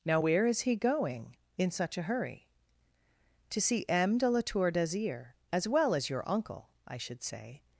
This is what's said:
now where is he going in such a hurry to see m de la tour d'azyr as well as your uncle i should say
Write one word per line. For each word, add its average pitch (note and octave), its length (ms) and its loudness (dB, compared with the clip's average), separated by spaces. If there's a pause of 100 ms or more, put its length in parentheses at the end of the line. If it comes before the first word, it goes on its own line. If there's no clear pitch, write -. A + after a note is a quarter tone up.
now D#3+ 160 2
where D#3+ 300 4
is A#3 160 2
he B3 140 2
going G3+ 600 -2 (200)
in F#3 140 2
such - 260 -4
a F3 60 -4
hurry F3+ 440 -4 (1000)
to - 100 -4
see A3 300 0
m F#3 300 2
de B3 100 2
la A#3+ 120 2
tour F#3 300 0
d'azyr E3 640 -2 (180)
as F3+ 160 0
well C4 280 4
as C#3+ 160 -2
your C3 180 -4
uncle G3 420 -4 (160)
i B2+ 120 -10
should - 260 -10
say A2+ 380 -12 (180)